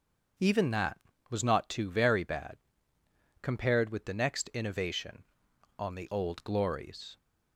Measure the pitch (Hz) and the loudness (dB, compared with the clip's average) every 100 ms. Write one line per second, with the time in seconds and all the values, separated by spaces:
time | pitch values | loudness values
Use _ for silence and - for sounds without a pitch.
0 | _ _ _ _ 185 208 160 110 90 - | _ _ _ _ 4 4 2 2 0 -4
1 | _ _ _ 113 120 107 - - 101 92 | _ _ _ -2 4 4 2 -4 0 4
2 | 123 107 87 78 - - _ _ _ _ | 6 4 0 -6 -6 -18 _ _ _ _
3 | _ _ _ _ - 123 113 120 110 107 | _ _ _ _ -6 0 2 4 2 -4
4 | - 98 131 - - 120 107 98 92 - | -6 -2 -2 -2 -6 -4 -4 -2 -2 -4
5 | - - - _ _ _ _ - 101 92 | -8 -16 -20 _ _ _ _ -8 -8 -6
6 | 90 104 90 85 - 104 98 73 - - | -4 -2 -2 -4 -2 0 0 -2 -8 -14
7 | - - _ _ _ | -18 -20 _ _ _